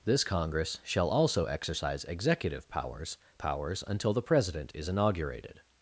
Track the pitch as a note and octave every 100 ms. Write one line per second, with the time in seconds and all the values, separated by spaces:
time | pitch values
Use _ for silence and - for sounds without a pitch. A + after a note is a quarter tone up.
0 | - C3+ - F2+ E2 D#2 D#2+ - - -
1 | F2 A#2+ D#3+ - D#2 D2 - D#2+ D2 C#2+
2 | - F2 B2 E3 F2+ C#2+ - - C2 A#1+
3 | E2 - _ _ D#2 C#2+ D2 G2 - G2+
4 | A2+ G#2+ - D#3 F2+ D#2+ C#2 - D#2 F#2+
5 | G#2+ F2 D2 A#1 - - _ _